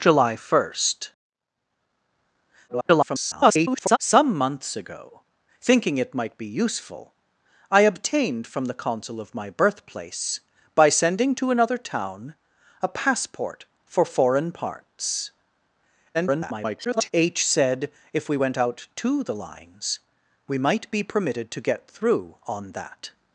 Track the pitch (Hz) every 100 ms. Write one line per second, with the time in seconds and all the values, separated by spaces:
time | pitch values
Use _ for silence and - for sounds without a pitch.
0 | 185 151 120 113 - 156 90 - - -
1 | - _ _ _ _ _ _ _ _ _
2 | _ _ _ _ _ _ _ 240 - 160
3 | 143 131 - - 269 254 247 262 - 262
4 | - 226 294 165 131 139 - 110 92 85
5 | - - _ _ _ _ - 247 185 139
6 | 123 127 113 _ 107 120 226 - - 90
7 | - _ _ _ _ _ _ 196 208 180
8 | - 294 226 117 113 147 127 117 - 113
9 | - 113 104 110 101 - 202 - - 104
10 | 87 - - - _ _ _ - 156 -
11 | 170 185 269 262 254 240 233 240 - 127
12 | 98 95 123 - _ _ _ _ 180 -
13 | 277 254 - - 104 - - _ _ -
14 | - - 127 135 165 175 110 - _ _
15 | - - - _ _ _ _ _ _ _
16 | _ 165 180 143 165 107 107 104 240 233
17 | - 170 170 - - 165 131 131 139 _
18 | _ 156 - 143 135 127 123 120 - -
19 | 240 285 254 104 85 78 85 98 - -
20 | _ _ _ _ - 135 139 214 - 208
21 | 202 214 165 120 113 139 123 117 _ -
22 | 233 160 87 - - 101 98 90 82 -
23 | - _ _